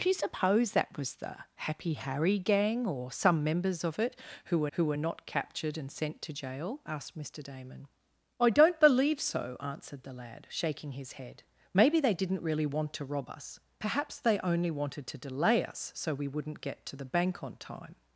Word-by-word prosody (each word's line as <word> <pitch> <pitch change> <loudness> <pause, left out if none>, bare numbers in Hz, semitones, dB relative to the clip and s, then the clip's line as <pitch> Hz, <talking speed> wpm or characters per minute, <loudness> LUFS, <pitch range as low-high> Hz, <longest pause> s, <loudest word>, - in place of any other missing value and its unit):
"Do 365 - +3
you 380 - +4
suppose 215 - +2
that - - +1
was 140 -4 -4
the - - -9 0.2
Happy 155 +2 -4
Harry 150 +8 +1
gang, 210 +5 +2
or 130 -7 -4
some 165 -2 +4
members 175 +3 0
of 165 0 -2
it 245 +3 -1 0.3
who 175 - +1
were 150 -2 0
who 170 - +1
were 150 -2 0
not 160 +3 -3
captured 155 0 -3
and 140 -4 -6
sent 155 +2 -5
to 155 - -6
jail?" 145 - -6
asked 155 -2 -7
Mister 150 -1 -9
Damon. 135 -1 -13 0.5
"I 240 -1 +7
don't 315 +6 +7
believe 290 0 +7
so," 125 +1 -2
answered 140 -1 -8
the 135 - -11
lad, 125 -2 -13
shaking 155 -2 -3
his 135 -1 -8
head. 130 -2 -13 0.3
"Maybe 275 - +7
they 260 -7 +4
didn't 190 0 -2
really 155 -2 0
want 150 +1 -2
to 145 - -5
rob 140 -2 -5
us. 145 - -11 0.2
Perhaps 290 +8 -2
they 220 -5 +3
only 175 -1 +1
wanted 145 -3 -4
to 145 - -7
delay 150 - +2
us - - -6
so 160 - -2
we 140 0 -3
wouldn't 150 +2 -6
get 140 - -7
to 140 - -7
the 140 - -8
bank 175 +7 0
on - - -9
time." - - -12
155 Hz, 200 wpm, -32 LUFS, 140-200 Hz, 0.5 s, I